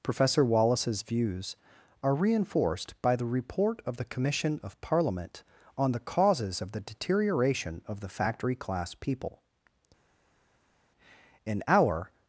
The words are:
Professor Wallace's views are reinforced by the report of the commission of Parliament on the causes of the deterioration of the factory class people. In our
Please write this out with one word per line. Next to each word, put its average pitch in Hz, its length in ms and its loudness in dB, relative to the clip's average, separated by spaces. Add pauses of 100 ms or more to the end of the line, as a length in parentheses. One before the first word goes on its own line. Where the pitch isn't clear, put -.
Professor 135 400 2
Wallace's 113 600 2
views 107 520 -2 (460)
are 139 140 2
reinforced 160 840 0
by 123 140 4
the 120 100 -4
report 151 600 -2
of 123 120 -4
the 120 80 -4
commission 143 580 -2
of - 180 -12
Parliament 117 640 -2 (340)
on 135 140 2
the 117 80 -2
causes 143 640 0
of 95 100 -6
the 107 100 -6
deterioration 135 1040 0
of 104 140 -8
the 101 100 -10
factory 113 460 -2
class 92 400 -6
people. - 460 -6 (2000)
In 107 200 -2
our 113 440 2 (180)